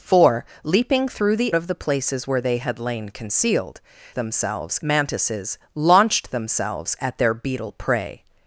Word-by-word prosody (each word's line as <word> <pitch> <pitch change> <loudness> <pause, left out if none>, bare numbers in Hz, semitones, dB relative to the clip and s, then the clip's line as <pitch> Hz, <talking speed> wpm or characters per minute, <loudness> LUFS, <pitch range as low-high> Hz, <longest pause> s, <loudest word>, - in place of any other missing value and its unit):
For, 170 -11 +5 0.2
leaping 245 - +2
through 210 -3 0
the 240 -7 +1
of 165 0 +1
the 185 - -2
places 135 -4 -2
where 130 -2 0
they 120 -1 0
had 120 -1 -5
lain 115 -3 -5
concealed, 115 - 0 0.3
themselves - - -2
mantises 145 -9 0 0.2
launched 180 +8 +5
themselves 115 -3 -2
at 130 -1 -4
their 115 -3 +3
beetle 115 -3 -6
prey. - - -3
135 Hz, 140 wpm, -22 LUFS, 120-180 Hz, 0.3 s, For